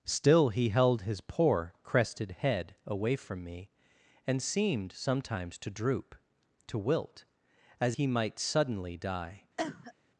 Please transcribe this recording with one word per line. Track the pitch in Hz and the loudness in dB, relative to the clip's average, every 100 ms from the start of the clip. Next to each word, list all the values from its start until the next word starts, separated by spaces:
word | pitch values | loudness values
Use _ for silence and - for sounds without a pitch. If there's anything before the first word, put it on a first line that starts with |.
Still | - - 143 165 139 | -4 2 6 8 6
he | 98 120 | 2 2
held | 107 127 120 | 4 4 4
his | 95 98 | -2 -6
poor, | - - 165 92 82 _ | -6 2 2 2 -2 _
crested | - 131 113 - 101 90 | 2 2 2 -2 -8 -2
head | 143 104 85 - - | 0 0 -4 -14 -8
away | 101 110 | -2 0
from | 135 - 95 | -2 -4 -10
me, | 87 87 98 _ _ _ _ _ | -8 -12 -14 _ _ _ _ _
and | - 131 | -4 -2
seemed | - 196 214 123 95 | -2 0 0 0 -4
sometimes | - - 131 - 113 90 - | -4 -2 -2 -2 -6 -6 -8
to | 110 | -10
droop, | 101 120 117 - - _ _ _ _ - | -4 -2 -2 -6 -20 _ _ _ _ -8
to | 113 | -4
wilt, | 101 156 - - - _ _ _ _ - | 0 -2 -4 -16 -20 _ _ _ _ -2
as | 123 | -2
he | 117 139 | 2 0
might | 120 110 - | 2 0 -4
suddenly | - 156 143 104 90 87 | 0 2 2 -2 -6 -6
die. | 98 92 82 98 _ - 320 - 247 _ _ | -4 -4 -6 -12 _ -6 -6 -8 -18 _ _